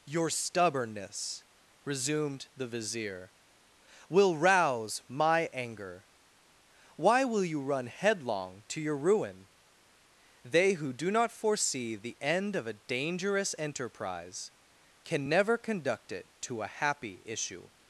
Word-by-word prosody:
"Your 165 +2 0
stubbornness," 130 - 0 0.4
resumed 145 0 -2
the 130 -1 -6
vizier 110 -5 -6 0.8
"will 185 0 +6
rouse 145 - +4
my 160 +5 +3
anger; 105 -8 -9 0.9
why 215 - +6
will 225 -7 +1
you 155 -5 -2
run 135 -2 -2
headlong 115 - -1
to 160 - -4
your 150 -1 -2
ruin? 120 - +1 0.9
They 170 +10 +5
who 150 -7 -5
do 155 +9 -2
not 230 +1 +3
foresee 150 - 0
the 115 +3 -11
end 185 +8 0
of 175 - -2
a 115 - -6
dangerous 180 - -1
enterprise 105 - -7 0.5
can 145 -4 -2
never 205 +9 +5
conduct 215 - -4
it - - -10
to - - -5
a - - -3
happy 125 -10 -3
issue. - - -6
145 Hz, 120 wpm, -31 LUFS, 115-180 Hz, 0.9 s, will